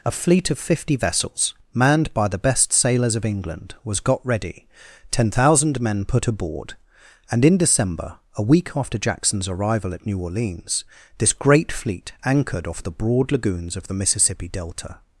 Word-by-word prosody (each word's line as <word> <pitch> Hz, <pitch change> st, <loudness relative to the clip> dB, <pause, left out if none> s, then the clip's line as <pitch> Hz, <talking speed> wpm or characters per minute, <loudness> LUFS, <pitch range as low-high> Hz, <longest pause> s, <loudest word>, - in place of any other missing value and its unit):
A 120 Hz, -, -2 dB
fleet 175 Hz, +6 st, +2 dB
of 150 Hz, -, -2 dB
fifty 160 Hz, -2 st, -1 dB
vessels, 130 Hz, -, 0 dB, 0.2 s
manned 145 Hz, +6 st, +3 dB
by 105 Hz, -2 st, 0 dB
the -, -, -6 dB
best 135 Hz, -1 st, +3 dB
sailors 120 Hz, -2 st, +4 dB
of 115 Hz, -, -4 dB
England, 100 Hz, -1 st, -7 dB
was 105 Hz, -3 st, -2 dB
got 130 Hz, +6 st, 0 dB
ready, 120 Hz, -5 st, -5 dB, 0.4 s
ten 115 Hz, -2 st, +1 dB
thousand 145 Hz, +4 st, +4 dB
men 105 Hz, -4 st, -3 dB
put 120 Hz, +3 st, -1 dB
aboard, 90 Hz, -, -6 dB, 0.6 s
and 120 Hz, +4 st, +2 dB
in 185 Hz, +5 st, +6 dB
December, 95 Hz, -, +2 dB, 0.2 s
a -, -, -4 dB
week 155 Hz, +11 st, +2 dB
after 130 Hz, -4 st, -4 dB
Jackson's 100 Hz, -1 st, -1 dB
arrival 100 Hz, 0 st, -3 dB
at 90 Hz, -, -13 dB
New 100 Hz, -2 st, -3 dB
Orleans, 90 Hz, +1 st, -4 dB, 0.3 s
this -, -, +5 dB
great 145 Hz, +3 st, +3 dB
fleet 100 Hz, -8 st, -8 dB
anchored 130 Hz, -, 0 dB
off 85 Hz, 0 st, -9 dB
the -, -, -8 dB
broad 120 Hz, -, -1 dB
lagoons 90 Hz, -10 st, -3 dB
of 90 Hz, -4 st, -12 dB
the -, -, -8 dB
Mississippi 95 Hz, -2 st, +2 dB
delta. 85 Hz, -1 st, -11 dB
110 Hz, 170 wpm, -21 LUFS, 95-135 Hz, 0.6 s, in